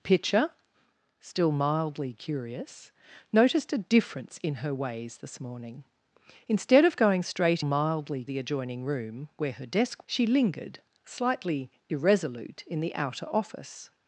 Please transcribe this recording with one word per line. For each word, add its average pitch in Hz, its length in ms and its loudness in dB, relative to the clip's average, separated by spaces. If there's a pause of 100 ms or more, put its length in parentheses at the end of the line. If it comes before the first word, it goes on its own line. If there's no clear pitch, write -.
Pitcher, 202 480 2 (680)
still 170 320 0
mildly 147 600 0
curious, 131 800 -8 (400)
noticed 247 420 4
a 285 40 -2
difference - 640 0
in 147 140 -2
her 139 180 -4
ways 120 440 -6
this - 220 -14
morning. 123 440 -12 (640)
Instead 254 380 6
of 349 100 4
going 196 280 4
straight 170 400 2
mildly 147 640 -2
the 135 140 -6
adjoining 127 460 -4
room, 127 520 -6
where 143 160 -4
her 131 140 -12
desk 202 400 -2
she 240 200 0
lingered, 240 520 0 (260)
slightly 165 680 -4 (180)
irresolute, 151 760 0
in 156 140 -4
the 165 140 -4
outer 135 320 -6
office. - 640 -6 (160)